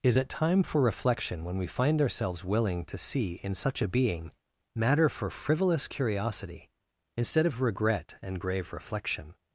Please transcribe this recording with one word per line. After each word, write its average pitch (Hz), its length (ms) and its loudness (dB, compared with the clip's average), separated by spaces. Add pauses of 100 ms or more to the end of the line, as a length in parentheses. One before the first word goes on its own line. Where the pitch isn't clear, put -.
Is 120 140 4
it 131 140 2
time 175 340 2
for - 160 2
reflection 117 640 0
when 90 140 -2
we 92 80 0
find 147 340 0
ourselves 104 420 0
willing 92 440 0
to - 100 -8
see 95 480 -2
in 98 100 -2
such - 280 -2
a 104 60 0
being 90 440 0 (420)
matter 139 360 4
for - 200 -4
frivolous 160 580 0
curiosity 101 840 -4 (460)
instead 156 320 2
of 123 140 -2
regret 107 600 0
and 95 180 -4
grave 92 360 -2
reflection? - 600 -6 (200)